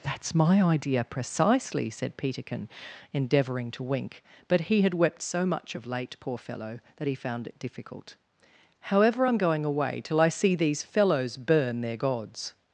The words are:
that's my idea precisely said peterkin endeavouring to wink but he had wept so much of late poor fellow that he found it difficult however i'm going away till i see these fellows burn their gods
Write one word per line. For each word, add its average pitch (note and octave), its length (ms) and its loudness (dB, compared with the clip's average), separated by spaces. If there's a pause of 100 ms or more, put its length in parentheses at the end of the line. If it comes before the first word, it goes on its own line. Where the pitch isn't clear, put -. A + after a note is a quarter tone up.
that's - 300 -8
my E3 300 6
idea C#3 400 2
precisely D3+ 840 0
said A#2+ 280 -8
peterkin B2 520 -6 (440)
endeavouring B2+ 580 0
to - 120 -10
wink B2+ 400 -6 (240)
but F3 140 2
he G#3 200 2
had F#3+ 120 2
wept E3+ 280 0
so F3 240 -4
much - 300 -4
of A2+ 100 -10
late B2 340 -8
poor B2 180 -8
fellow A2 420 -12 (180)
that C#3+ 100 -4
he C3+ 80 -2
found A#2+ 320 -6
it - 100 -16
difficult - 580 -12 (680)
however A3+ 440 4
i'm B3 140 2
going E3 280 2
away C#3 380 -2
till D#3 160 0
i D#3+ 100 8
see F#3 260 2
these D3+ 280 0
fellows D3 540 2
burn B2 440 2
their A#2 160 -4
gods A#2+ 600 -4 (180)